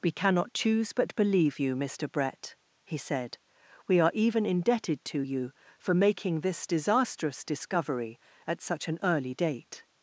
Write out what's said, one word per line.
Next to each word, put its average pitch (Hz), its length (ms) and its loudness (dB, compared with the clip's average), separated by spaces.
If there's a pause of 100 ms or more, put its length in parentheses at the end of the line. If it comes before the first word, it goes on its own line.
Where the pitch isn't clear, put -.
"We 170 80 2
cannot 180 440 2
choose 220 380 0
but - 220 -2
believe 190 440 2
you, 135 160 0
Mister 139 320 -4
Brett," - 480 -4 (280)
he - 140 -6
said. 131 400 -4 (500)
"We 180 120 6
are 165 160 6
even 220 320 2
indebted 185 580 0
to 147 160 -4
you 135 320 -4 (260)
for - 160 -2
making 185 460 2
this 180 280 -4
disastrous 175 760 0
discovery 131 760 -4 (300)
at 170 140 -4
such - 260 -6
an 165 160 -4
early 143 320 0
date. - 480 -4 (200)